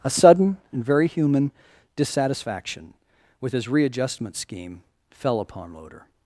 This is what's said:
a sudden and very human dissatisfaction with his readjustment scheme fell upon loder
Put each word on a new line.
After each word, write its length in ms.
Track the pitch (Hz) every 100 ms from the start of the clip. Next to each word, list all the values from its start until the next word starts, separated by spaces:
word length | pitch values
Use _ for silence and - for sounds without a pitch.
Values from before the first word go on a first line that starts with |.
a 60 | 143
sudden 480 | - 175 175 190 190 _
and 120 | 139
very 240 | 117 143 165
human 440 | - 147 139 139 _ _ _ _
dissatisfaction 960 | - 147 - 135 135 - 95 - - 80 _ _ _ _ _
with 140 | 131
his 140 | 123 120
readjustment 680 | 147 143 123 131 - 107
scheme 460 | - - 98 90 90 _ _ _
fell 280 | _ 139 117
upon 340 | 98 95 87
loder 320 | 80 80 78 _ _